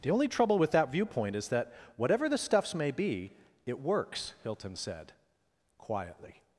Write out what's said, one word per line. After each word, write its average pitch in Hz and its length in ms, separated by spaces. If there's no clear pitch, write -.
"The 131 100
only 262 160
trouble 214 320
with 160 140
that 156 180
viewpoint 127 460
is 104 120
that, 120 240
whatever 208 320
the 285 100
stuffs - 360
may 147 160
be, 127 420
it 123 140
works," - 640
Hilton 104 340
said, 80 360
quietly. 90 640